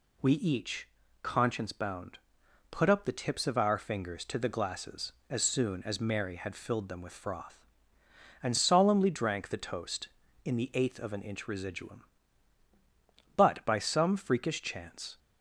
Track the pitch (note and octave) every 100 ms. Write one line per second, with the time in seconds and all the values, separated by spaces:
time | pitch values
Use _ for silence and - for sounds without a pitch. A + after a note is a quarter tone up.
0 | _ _ C3+ D3+ F3+ B2 - - - _
1 | _ _ - C3 A#2+ - G#2+ - G#2 F#2
2 | F2+ - _ _ _ _ _ - D#3+ G3+
3 | - - - C3+ - A#2+ G#2 G#2 - G#2
4 | F2 E2+ - B2 A#2+ A2+ G2 F#2 - -
5 | - _ _ B2 - - A2+ F#2 G#2+ G2+
6 | A2+ G#2+ F#2+ F2 G#2 - - A2+ F#2+ F2+
7 | F2+ - G2+ E2+ - - _ _ _ _
8 | _ - - - B2+ A#2+ - F3+ G3 G#3
9 | F#3+ D3+ A2+ G2+ - - - F2+ E2+ -
10 | - _ _ _ - A#2+ C3 C3 C3 -
11 | A2+ G2+ G2+ G2 - G2 F#2+ F2+ F#2+ G2+
12 | - _ _ _ _ _ _ _ _ _
13 | _ _ _ - F#3+ - - G#2+ - D#3
14 | E3+ G3 - B2 E3 D#3 - F#2+ E2+ -
15 | - - _ _